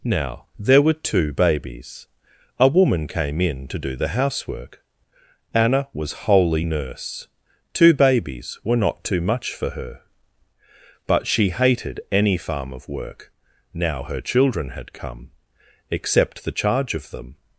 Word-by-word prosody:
Now 75 Hz, -, -3 dB
there 130 Hz, +7 st, +6 dB
were 160 Hz, +2 st, +4 dB
two 85 Hz, -, -1 dB
babies, 75 Hz, -7 st, -2 dB, 0.5 s
a 130 Hz, -, +8 dB
woman 135 Hz, -, +3 dB
came 75 Hz, +2 st, -3 dB
in 70 Hz, -7 st, -2 dB
to -, -, -5 dB
do 65 Hz, -1 st, -5 dB
the 65 Hz, -, -2 dB
housework. 130 Hz, -, -4 dB, 0.7 s
Anna 125 Hz, +5 st, +3 dB
was 75 Hz, -1 st, -7 dB
wholly 85 Hz, -5 st, +4 dB
nurse. 75 Hz, -5 st, -6 dB, 0.5 s
Two 170 Hz, 0 st, +8 dB
babies 120 Hz, -, +1 dB
were 120 Hz, +3 st, +1 dB
not 110 Hz, -4 st, -1 dB
too 90 Hz, -4 st, -1 dB
much 115 Hz, +8 st, -2 dB
for -, -, -5 dB
her. -, -, -10 dB, 1.1 s
But -, -, +2 dB
she 105 Hz, -4 st, +2 dB
hated 125 Hz, +5 st, 0 dB
any 100 Hz, -1 st, +3 dB
farm 70 Hz, -5 st, -6 dB
of 65 Hz, -, -13 dB
work, -, -, -10 dB, 0.4 s
now 80 Hz, -6 st, -2 dB
her -, -, -6 dB
children 125 Hz, -, +1 dB
had -, -, -12 dB
come, -, -, -12 dB, 0.6 s
except -, -, +1 dB
the -, -, -4 dB
charge 125 Hz, +3 st, 0 dB
of 75 Hz, -3 st, -7 dB
them. 60 Hz, +4 st, -12 dB
90 Hz, 145 wpm, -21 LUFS, -, 1.1 s, a